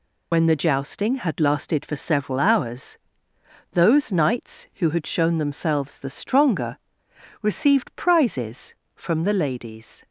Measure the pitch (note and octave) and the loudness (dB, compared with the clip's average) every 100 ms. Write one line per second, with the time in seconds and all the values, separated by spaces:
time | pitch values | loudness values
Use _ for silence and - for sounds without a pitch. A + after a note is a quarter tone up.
0 | _ _ _ E3 E3 D#3+ E3 C#3 C#3+ - | _ _ _ 2 4 2 2 0 -2 -4
1 | G#3+ C4 F3+ D#3 D3 D3 - D3+ - C#3+ | -2 0 -2 2 2 2 0 -2 -2 -6
2 | - D3 - C3 E3 A3 A#2+ B2 - - | 0 -2 0 0 2 2 0 -6 -10 -10
3 | _ _ _ _ _ - _ F3 F3+ C#4+ | _ _ _ _ _ -20 _ 4 6 4
4 | - F3 D#3 A#3 - - - _ E3 E3 | 2 2 2 0 -6 -10 -10 _ 0 0
5 | - - E3 E3 D3 C#3+ E3 D3 C#3 - | -2 0 0 0 -2 -2 0 -2 -2 -8
6 | C3+ - - C4 D4 E3 A#2 A#2+ _ _ | -8 -8 0 2 4 2 -4 -8 _ _
7 | _ _ - - G#3+ G#3 C#4+ C#4 - - | _ _ -20 -4 -2 2 2 2 0 -4
8 | - E4+ C4 - A2+ A#2+ - _ _ _ | 2 2 2 0 -6 -6 -10 _ _ _
9 | - D#3+ F3 G#3 C#3+ B2+ A#2 A2 - - | -4 -2 0 0 -2 -4 -8 -10 -10 -10
10 | _ | _